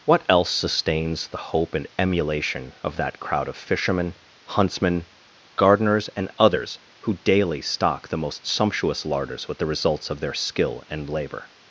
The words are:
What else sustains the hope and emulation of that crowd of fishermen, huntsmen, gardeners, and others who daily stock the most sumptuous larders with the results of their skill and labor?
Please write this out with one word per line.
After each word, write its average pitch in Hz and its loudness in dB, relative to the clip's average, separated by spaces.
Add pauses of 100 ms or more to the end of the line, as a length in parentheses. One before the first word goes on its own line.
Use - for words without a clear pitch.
What 165 4
else 90 4
sustains 80 -2
the - -12
hope 82 -2
and 71 -4 (120)
emulation 76 -2 (100)
of 71 -4
that 69 -4
crowd 69 -4
of 67 -10
fishermen, 90 -2 (300)
huntsmen, 90 2 (520)
gardeners, 104 4
and 98 -4 (120)
others 92 4 (220)
who 98 -2
daily 95 2
stock - -2
the 85 -4
most 78 -6
sumptuous 95 0
larders 69 -4
with - -6
the 82 0
results 73 -4
of - -6
their 76 -6
skill 65 -4
and 76 -8
labor? 73 -8 (180)